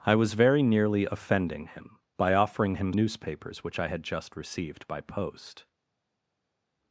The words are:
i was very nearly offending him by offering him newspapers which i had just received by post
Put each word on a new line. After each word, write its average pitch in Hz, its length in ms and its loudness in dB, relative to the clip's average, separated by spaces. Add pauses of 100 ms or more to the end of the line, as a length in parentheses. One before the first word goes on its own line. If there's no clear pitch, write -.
i 104 120 6
was 110 180 2
very 127 300 4
nearly 107 420 2
offending 87 600 -2
him - 320 -20 (180)
by 92 160 4
offering 98 440 2
him 95 180 -2
newspapers - 640 -4
which - 160 -10
i 85 100 -2
had 80 140 -6
just - 360 -8
received 78 500 -10
by 73 140 -8
post - 640 -10 (1300)